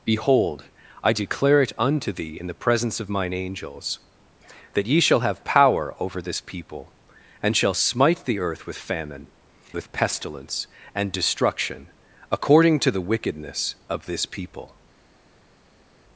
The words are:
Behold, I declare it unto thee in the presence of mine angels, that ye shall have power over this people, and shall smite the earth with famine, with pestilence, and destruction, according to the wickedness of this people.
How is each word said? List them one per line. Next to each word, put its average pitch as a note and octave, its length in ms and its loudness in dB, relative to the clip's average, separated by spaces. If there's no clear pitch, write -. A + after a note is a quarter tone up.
Behold, A2 600 2
I A2 100 4
declare C#3 480 2
it B2+ 160 0
unto B2+ 340 0
thee E2 280 -8
in F2+ 80 -8
the F2 60 -6
presence A#2 460 0
of G2 100 -6
mine F#2+ 240 -2
angels, F#2 680 -8
that G2+ 140 0
ye C#3+ 120 4
shall C#3+ 200 4
have A2+ 260 -2
power F#2+ 540 4
over F#2 220 -4
this F2 200 -6
people, D#2+ 540 -12
and G#2 140 2
shall G2+ 180 2
smite C#3 520 0
the G#2+ 140 -2
earth E2+ 260 -4
with E2 120 -10
famine, D2 520 -8
with F2 200 -8
pestilence, - 760 -4
and G2+ 180 -2
destruction, E2+ 800 -2
according D#3 500 4
to C3 100 2
the F#2+ 100 -2
wickedness F2 760 -4
of E2+ 180 -4
this F2 200 -4
people. - 540 -12